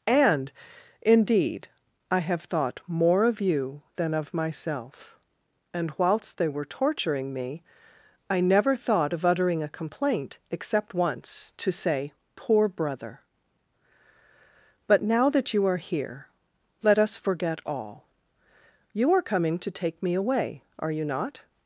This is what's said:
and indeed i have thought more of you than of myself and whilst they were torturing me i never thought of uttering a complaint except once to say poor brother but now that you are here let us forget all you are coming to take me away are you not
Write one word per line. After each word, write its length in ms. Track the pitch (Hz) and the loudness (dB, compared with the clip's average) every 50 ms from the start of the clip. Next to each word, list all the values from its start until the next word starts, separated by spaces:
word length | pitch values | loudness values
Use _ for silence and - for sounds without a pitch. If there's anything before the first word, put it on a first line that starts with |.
| _ | _
and 440 | - 240 285 285 220 160 139 135 139 _ - - - - - - - _ _ | 2 4 4 6 4 4 2 -2 -6 _ -20 -20 -20 -20 -20 -20 -20 _ _
indeed 640 | - 214 226 226 214 202 233 196 151 117 95 98 - - _ _ _ _ _ _ _ _ | 4 6 6 6 6 4 2 2 2 0 -2 -6 -12 -18 _ _ _ _ _ _ _ _
i 100 | 180 185 | -2 -2
have 240 | 160 165 175 160 - | 0 -2 -4 -4 -4
thought 380 | _ - 160 139 123 - - _ | _ -2 -2 -2 -2 -4 -10 _
more 380 | - 170 165 170 170 180 190 220 | -8 -2 2 4 4 4 4 2
of 160 | 240 226 - | 0 0 0
you 400 | 202 190 160 143 135 131 139 147 _ _ _ | -2 0 0 0 -2 -4 -8 -14 _ _ _
than 160 | - 170 160 156 | -4 -2 -2 -2
of 200 | 156 147 - - | -4 -4 -4 -4
myself 880 | 165 160 160 156 - - 165 151 131 117 135 - - - - - _ _ _ _ _ _ _ _ _ _ _ - | -4 -4 -4 -6 -6 -6 -6 -6 -6 -8 -12 -18 -20 -20 -20 -20 _ _ _ _ _ _ _ _ _ _ _ -6
and 180 | 175 170 160 151 | -4 -4 -4 -2
whilst 400 | - 180 175 208 220 - - - | 0 2 2 2 0 -2 -10 -4
they 100 | - 175 | -2 -2
were 160 | 156 139 147 147 | -2 -2 -4 -8
torturing 720 | _ - - 262 294 302 - - 170 143 135 135 135 135 | _ -4 -2 0 0 0 0 -2 -2 -2 -2 -4 -4 -4
me 300 | 131 127 127 143 170 _ _ _ _ - - - _ _ _ _ _ _ _ | -4 -6 -6 -8 -10 _ _ _ _ -20 -20 -20 _ _ _ _ _ _ _
i 100 | 190 180 | 0 2
never 380 | 180 180 190 202 208 269 269 | 4 6 4 4 4 2 0
thought 340 | 247 - - 220 175 151 147 | 0 0 0 2 2 2 0
of 140 | 170 160 170 | -2 2 2
uttering 360 | 175 180 170 180 180 170 160 | 2 2 4 2 0 0 -2
a 80 | 151 147 | -4 -6
complaint 680 | - - 170 156 - - 285 285 247 156 135 - - _ _ _ | -6 -8 -10 -10 -6 -2 -2 0 0 -2 -4 -8 -12 _ _ _
except 420 | - 175 - - - 214 214 _ - | -8 -8 -4 -2 -2 -2 -2 _ -2
once 600 | 175 175 160 120 139 - - - - - - _ | 0 0 0 -2 -4 -10 -14 -14 -14 -14 -16 _
to 160 | - - 196 175 | -4 -4 -4 -4
say 400 | - - 180 151 135 139 147 _ _ _ _ _ | -2 -2 -2 -2 -2 -4 -8 _ _ _ _ _
poor 320 | - - - 220 214 214 208 | -14 0 2 4 4 4 2
brother 500 | 180 - 160 147 135 - 117 110 139 - _ _ _ _ _ _ _ _ _ _ _ _ _ _ _ _ _ _ _ _ _ _ _ _ _ _ _ _ _ _ _ _ _ | 0 -4 -4 -4 -4 -6 -10 -14 -14 -16 _ _ _ _ _ _ _ _ _ _ _ _ _ _ _ _ _ _ _ _ _ _ _ _ _ _ _ _ _ _ _ _ _
but 160 | - 214 - - | 2 2 4 4
now 260 | 208 226 233 254 285 | 2 2 4 4 4
that 220 | 277 277 262 - - | 2 2 0 2 0
you 120 | 208 196 | 0 2
are 180 | 190 180 175 - | 2 0 -2 -4
here 460 | - 180 151 127 - 123 135 - _ _ _ _ _ _ _ _ _ _ _ | -4 -4 -4 -4 -6 -10 -16 -18 _ _ _ _ _ _ _ _ _ _ _
let 160 | - 214 208 | 2 4 4
us 200 | 214 214 214 - | 4 4 0 -2
forget 420 | - - 196 185 160 185 165 160 - _ | -4 -2 -2 -2 0 -2 -4 -4 -4 _
all 420 | - 151 131 110 104 110 131 _ _ _ _ _ _ _ _ _ _ _ _ _ _ _ _ _ _ _ | -6 -6 -6 -6 -10 -14 -18 _ _ _ _ _ _ _ _ _ _ _ _ _ _ _ _ _ _ _
you 180 | 208 240 294 | 0 2 4
are 100 | 370 381 | 4 2
coming 380 | 349 - 214 180 170 160 165 175 | 2 0 0 0 2 0 0 -2
to 120 | - - | -4 -8
take 300 | 170 - 185 165 165 _ | -6 -2 -4 -4 -4 _
me 120 | - 180 175 | -2 -2 0
away 500 | 185 196 233 269 240 143 117 - 135 _ _ _ | 0 0 0 0 0 -2 -2 -6 -12 _ _ _
are 140 | - - 160 | -6 -6 -4
you 140 | 156 156 156 | -4 -4 -4
not 360 | 147 135 135 180 277 - - - _ _ _ _ | -4 -2 -4 -4 -6 -8 -14 -18 _ _ _ _